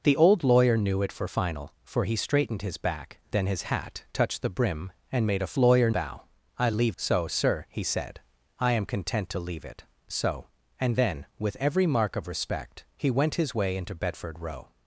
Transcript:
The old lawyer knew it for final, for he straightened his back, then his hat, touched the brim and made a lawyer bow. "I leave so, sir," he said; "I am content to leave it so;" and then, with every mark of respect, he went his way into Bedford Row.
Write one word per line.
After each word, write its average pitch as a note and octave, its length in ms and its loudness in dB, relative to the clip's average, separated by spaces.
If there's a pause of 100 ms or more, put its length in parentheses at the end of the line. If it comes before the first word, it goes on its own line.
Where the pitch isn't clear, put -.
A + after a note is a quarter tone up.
The C#3+ 120 4
old F3 280 6
lawyer B2 340 6
knew G2 260 2
it F#2+ 80 -2
for - 160 -6
final, E2 480 -4 (100)
for A2 220 -2
he G#2 100 0
straightened C#3 460 -2
his G2 160 -6
back, D2+ 420 -4 (120)
then G2 160 0
his F#2+ 160 -2
hat, - 500 -6
touched - 280 0
the A#2 80 -2
brim F2+ 440 -2 (180)
and A#2 160 2
made G2 140 0
a F#2+ 160 -4
lawyer B2 340 6
bow. E2+ 320 -2 (360)
"I A#2+ 120 2
leave G#2+ 260 0
so, F2 320 0
sir," F2+ 400 0
he G2+ 160 -6
said; - 380 -4 (360)
"I B2 140 2
am G#2+ 140 0
content G2+ 440 -2
to F#2+ 100 -4
leave E2+ 260 -6
it - 180 -16 (240)
so;" - 380 -4 (340)
and A#2+ 160 0
then, F2+ 300 0 (120)
with G#2 200 -2
every D3+ 280 0
mark A#2 300 0
of F2 120 -4
respect, - 580 -6 (100)
he C#3 140 0
went C3+ 240 0
his D#3 200 -2
way F#2+ 220 0
into F#2 180 -6
Bedford E2 440 -6
Row. D#2 300 -8 (180)